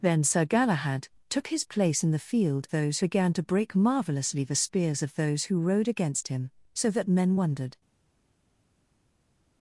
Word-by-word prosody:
Then 165 -5 +3
Sir 160 +3 +4
Galahad 150 - +1 0.2
took 275 - -2
his 320 -1 -1
place 185 - 0
in 170 - +3
the 155 -2 -1
field 160 - 0
those 150 -2 -1
began 185 -1 +2
to 180 +1 -2
break 195 +6 -1
marvelously 160 - +1
the 145 - -5
spears 160 -1 +1
of 145 -1 -5
those 150 -2 -1
who 190 -3 -1
rode 195 +7 +1
against 185 -11 -2
him, 130 -1 -5 0.2
so 240 - +1
that 200 0 -2
men 185 0 +3
wondered. 140 -9 -1
170 Hz, 160 wpm, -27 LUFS, 145-195 Hz, 0.2 s, Sir